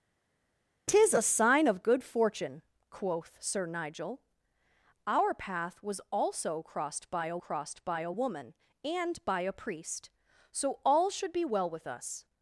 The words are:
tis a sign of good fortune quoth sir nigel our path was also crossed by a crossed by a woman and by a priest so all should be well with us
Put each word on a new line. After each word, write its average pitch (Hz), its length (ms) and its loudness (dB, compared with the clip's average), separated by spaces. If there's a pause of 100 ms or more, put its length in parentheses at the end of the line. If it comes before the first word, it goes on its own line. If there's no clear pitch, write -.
(880)
tis 415 240 8
a 226 80 6
sign 262 460 4
of 190 160 2
good 254 200 2
fortune 175 600 0 (260)
quoth 170 500 -6
sir 190 280 -4
nigel 165 560 -8 (840)
our 339 300 2
path 175 480 -6
was 202 180 -6 (100)
also 208 520 -2
crossed - 480 -8
by 170 160 -2
a 170 100 -4
crossed 156 480 -8
by 165 160 -2
a 170 100 -6
woman 175 440 -6 (280)
and 339 420 -4
by 185 180 0
a 190 100 -2
priest - 580 -10 (400)
so - 340 -2
all 320 240 6
should 381 220 -4
be 349 140 -2
well 190 260 0
with 160 160 -10
us - 380 -10 (160)